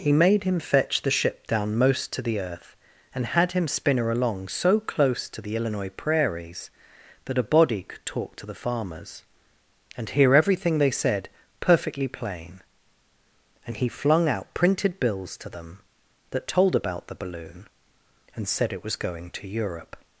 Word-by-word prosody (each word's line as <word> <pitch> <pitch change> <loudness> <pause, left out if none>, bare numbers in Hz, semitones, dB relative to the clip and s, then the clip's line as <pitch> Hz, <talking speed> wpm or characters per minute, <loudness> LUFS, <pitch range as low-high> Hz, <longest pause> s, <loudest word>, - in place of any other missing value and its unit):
He 145 - +2
made 185 +7 +5
him 185 -1 +1
fetch 140 -4 +2
the 135 - +1
ship - - 0
down 105 -1 -1
'most 130 +3 +2
to - - -2
the 115 -3 -1
earth, 90 -2 -9 0.4
and 125 +5 -3
had 175 +1 +4
him 180 -2 0
spin 140 -2 +2
her 115 -1 0
along 115 -5 -1
so 185 - +3
close 140 - 0
to 110 - -11
the 105 +2 -5
Illinois 105 -4 -3
prairies 95 - -2 0.5
that 130 - -4
a 125 -4 0
body 150 - +5
could - - -15
talk - - -6
to - - -12
the - - -9
farmers, 110 -9 -6 0.7
and 115 -3 -7
hear 140 -1 +6
everything 170 0 +4
they 145 -1 +5
said 100 -6 0 0.3
perfectly 150 -5 +2
plain; 95 -7 -9 1.0
and 115 -2 -7
he 125 - 0
flung 155 +6 +3
out 135 - -3
printed 190 +1 +2
bills 95 -7 -2
to - - -11
them 85 +3 -14 0.5
that - - -4
told 185 0 +3
about 90 -3 -2
the - - -12
balloon, 85 -3 -10 0.7
and - - -6
said - - +3
it - - -9
was - - -1
going 85 0 -7
to 100 - -10
Europe. 95 -5 -6
120 Hz, 170 wpm, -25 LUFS, 95-155 Hz, 1.0 s, hear